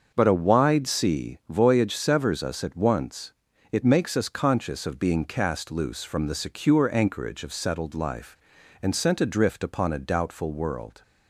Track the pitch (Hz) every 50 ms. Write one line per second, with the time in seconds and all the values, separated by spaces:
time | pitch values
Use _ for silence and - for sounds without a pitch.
0 | _ _ _ - 113 104 98 87 82 92 110 123 135 151 151 151 131 - - -
1 | - 95 80 67 60 58 62 - _ - 80 95 117 123 127 123 117 101 - -
2 | - - 147 151 139 113 80 - 73 65 65 - - 85 - 85 98 117 113 82
3 | 65 58 - - - - _ _ _ _ _ _ _ _ - 107 - 123 135 170
4 | 170 - - 135 110 - _ - - 139 131 117 - - 73 - - 82 69 65
5 | 92 90 85 80 78 - - 131 104 87 78 - - - 80 82 78 62 57 -
6 | - - - 82 78 73 76 - - 76 _ - - 147 151 156 143 120 - 117
7 | 107 98 - - 62 57 55 - - 71 - - - 92 85 82 80 76 76 80
8 | 80 73 64 60 62 - - _ _ _ _ - - - - _ - 95 98 -
9 | - 170 180 - 170 110 82 104 110 95 - - - 82 - - 95 85 78 73
10 | 67 - 90 85 85 82 - - 87 80 76 73 82 80 67 60 57 55 _ -
11 | _ _ _ _ _